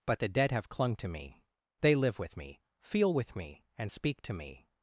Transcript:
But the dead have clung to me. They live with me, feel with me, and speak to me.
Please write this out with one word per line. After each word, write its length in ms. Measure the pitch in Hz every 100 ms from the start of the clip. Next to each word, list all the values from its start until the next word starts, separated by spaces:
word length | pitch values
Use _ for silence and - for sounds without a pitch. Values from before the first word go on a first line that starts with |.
But 140 | - 117
the 100 | 107
dead 220 | 101 139
have 180 | 117 -
clung 260 | - 127 110
to 100 | 95
me. 360 | 80 69 - _ _ _ _
They 140 | 151
live 240 | 143 131 -
with 160 | -
me, 260 | - 71 - _ _
feel 320 | - 208 202
with 220 | 151 117
me, 300 | 101 78 71 _ -
and 140 | 104
speak 320 | - 147 139
to 100 | -
me. 360 | 92 71 - _ _